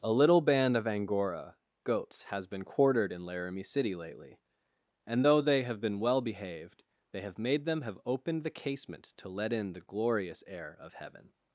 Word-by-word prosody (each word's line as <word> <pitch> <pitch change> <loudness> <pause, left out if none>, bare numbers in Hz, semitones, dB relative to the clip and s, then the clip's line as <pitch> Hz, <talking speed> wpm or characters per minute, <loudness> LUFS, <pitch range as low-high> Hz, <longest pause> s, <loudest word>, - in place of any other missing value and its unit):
A 110 - 0
little 150 +9 +8
band 135 -4 +4
of 115 -1 +1
Angora 100 -3 -2 0.3
goats - - -3
has 100 -2 -6
been 95 0 -8
quartered 120 -2 +3
in 90 0 -9
Laramie 90 +2 -6
City 115 -4 -1
lately, 85 -2 -13 0.7
and 120 +4 +1
though 150 +1 +7
they 140 -2 +4
have 120 -4 -6
been 105 -3 -2
well 125 +4 +3
behaved, 100 -7 -9 0.3
they 95 - -7
have 100 -3 -10
made 135 +6 0
them 160 -1 -1
have 110 -9 -8
opened 150 +6 -2
the 160 - -3
casement 140 -2 -8
to 95 - -14
let 105 +5 -3
in 105 -4 -2
the 90 - -12
glorious 105 0 -2
air - - -11
of - - -17
heaven. - - -16
110 Hz, 185 wpm, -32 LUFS, 95-135 Hz, 0.7 s, little